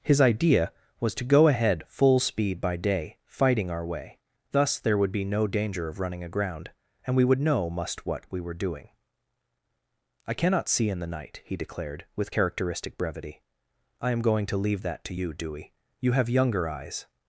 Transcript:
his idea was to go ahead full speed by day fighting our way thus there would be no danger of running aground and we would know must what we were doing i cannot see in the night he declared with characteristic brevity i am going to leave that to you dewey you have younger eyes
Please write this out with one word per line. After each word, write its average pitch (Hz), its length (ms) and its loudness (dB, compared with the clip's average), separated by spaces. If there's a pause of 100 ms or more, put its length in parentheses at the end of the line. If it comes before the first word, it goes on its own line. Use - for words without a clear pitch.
his 143 180 4
idea 117 500 4 (280)
was 113 160 -2
to - 80 -6
go 139 240 6
ahead 110 400 2
full 135 320 4
speed 98 400 -2
by 90 180 -2
day 92 480 -2
fighting 120 440 0
our 85 160 -4
way 82 320 -8 (340)
thus 139 280 0
there 110 180 2
would 98 160 2
be 98 120 -2
no 104 240 0
danger 98 400 -2
of 82 120 -8
running 90 240 -4
aground 87 480 -6 (340)
and 127 100 0
we 127 80 6
would 127 160 4
know 123 300 0
must 85 360 -6
what 80 240 -4
we 92 100 -4
were 87 140 -6
doing 87 380 -4 (1300)
i 117 80 -4
cannot 175 360 0
see 107 200 2
in 92 100 -2
the 85 80 -4
night 78 360 -10
he 92 140 -6
declared 78 480 -8 (100)
with 104 160 -2
characteristic 90 680 0
brevity 78 460 -6 (580)
i 123 120 0
am 117 100 0
going 110 260 2
to 104 100 -2
leave 101 260 0
that 85 220 -4
to 92 100 -6
you 87 200 -2
dewey 78 400 -8 (280)
you 127 100 2
have 123 180 2
younger 120 400 2
eyes 71 380 -8 (220)